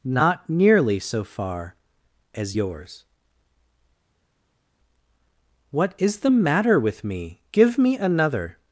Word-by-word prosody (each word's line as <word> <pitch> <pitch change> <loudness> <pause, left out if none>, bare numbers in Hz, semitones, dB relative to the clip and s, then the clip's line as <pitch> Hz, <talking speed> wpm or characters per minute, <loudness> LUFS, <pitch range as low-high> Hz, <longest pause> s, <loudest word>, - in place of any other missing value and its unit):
Not 155 +8 0
nearly 165 - +4
so 110 +3 -5
far 95 -3 -9 0.6
as 105 0 -7
yours. 95 -8 -7 2.6
What 180 +6 -1
is 205 +2 0
the 270 - +1
matter 220 -2 +3
with 110 -3 -3
me? 90 -4 -9
Give 235 +4 +4
me 260 0 +3
another." 155 - -1
150 Hz, 105 wpm, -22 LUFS, -, 2.6 s, nearly